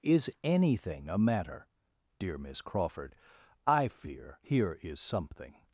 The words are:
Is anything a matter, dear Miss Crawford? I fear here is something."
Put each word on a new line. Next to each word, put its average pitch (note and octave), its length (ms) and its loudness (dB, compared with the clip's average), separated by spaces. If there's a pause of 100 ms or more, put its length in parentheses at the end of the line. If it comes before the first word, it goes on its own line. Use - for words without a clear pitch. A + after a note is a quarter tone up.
Is D3+ 280 4 (120)
anything A#2+ 680 2
a F#2 100 0
matter, A2 480 2 (520)
dear F2+ 180 -4
Miss C#2 240 -12
Crawford? D#2 540 -4 (520)
I C#3+ 220 4
fear - 540 -14
here G#2 400 0
is D2+ 180 -10
something." D2+ 560 -8 (180)